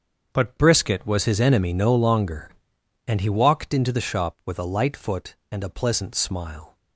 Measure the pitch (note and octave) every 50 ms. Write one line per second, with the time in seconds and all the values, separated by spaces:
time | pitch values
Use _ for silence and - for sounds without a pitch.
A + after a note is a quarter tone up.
0 | _ _ _ _ _ _ _ C3+ B2 - _ - C#3+ D#3+ D#3+ - - - G2+ -
1 | - G#2 G#2 G2+ - A2+ G#2+ F#2+ A#2+ C#3 C3+ G#2 F#2 F2 F2 F2+ G2+ A#2 B2 A#2+
2 | A#2 A2+ A2+ A2 G#2 E2+ D#2+ D#2 - - - _ _ _ _ _ _ _ _ _
3 | _ - A2+ G2 F#2+ G#2+ G2 G#2+ A#2+ C#3+ D#3 - - - D3 C3+ B2 B2 A#2+ B2
4 | - - - G2 F2 E2 _ _ _ - F2+ - F2 F2+ F#2+ G#2 B2 C#3+ C#3 -
5 | - - G2 F2+ _ - - _ _ _ G#2+ G2+ G2 F#2+ _ - - A#2+ A2+ -
6 | F#2+ - - - - - F#2+ F2+ E2+ E2 D#2+ D#2 D#2+ - _ _ _ _ _